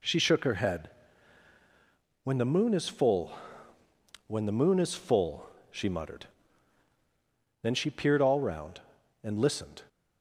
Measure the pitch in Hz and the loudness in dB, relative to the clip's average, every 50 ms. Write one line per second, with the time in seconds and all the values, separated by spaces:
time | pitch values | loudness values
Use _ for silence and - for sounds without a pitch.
0 | - - - 165 - - 165 147 - 135 107 92 120 98 90 82 80 - - - | -4 -2 0 0 4 4 2 2 2 -2 -2 0 0 -2 -2 -4 -8 -16 -20 -20
1 | - _ _ _ _ - - - - - _ _ _ _ _ _ _ _ _ _ | -20 _ _ _ _ -20 -20 -20 -20 -20 _ _ _ _ _ _ _ _ _ _
2 | _ _ _ _ _ 131 135 127 120 123 151 185 226 240 214 170 - - - - | _ _ _ _ _ -2 0 0 2 2 2 2 2 2 0 0 -2 -6 -2 2
3 | 143 120 101 90 80 - - - - - - - - - - _ _ _ _ _ | 4 4 4 2 0 -6 -12 -16 -18 -18 -18 -20 -20 -20 -20 _ _ _ _ _
4 | _ _ - - _ - 107 110 107 104 104 113 143 185 190 185 175 160 - - | _ _ -20 -20 _ -6 -4 -2 -2 -2 0 2 2 2 4 2 0 -2 -4 -10
5 | - - 127 101 90 80 71 - - - - - - _ - - - 101 90 82 | 0 2 4 4 4 0 -4 -12 -16 -20 -20 -20 -20 _ -10 -4 -2 -2 -2 -2
6 | 78 - - - - - _ _ _ _ _ _ _ _ _ _ _ _ _ _ | -6 -8 -12 -16 -18 -20 _ _ _ _ _ _ _ _ _ _ _ _ _ _
7 | _ _ _ _ _ _ _ _ _ _ _ _ - 113 127 - - 151 - - | _ _ _ _ _ _ _ _ _ _ _ _ -4 -2 -2 -2 -4 -6 -6 0
8 | - 143 147 143 139 135 135 143 139 104 82 78 76 80 90 - - - _ _ | 2 2 4 4 4 4 2 2 0 -4 -4 -6 -10 -14 -16 -20 -20 -20 _ _
9 | _ _ _ _ - 110 104 104 120 143 - - 78 71 - - - _ _ _ | _ _ _ _ -8 -6 0 2 2 2 2 -2 -12 -14 -18 -20 -20 _ _ _
10 | _ _ _ _ | _ _ _ _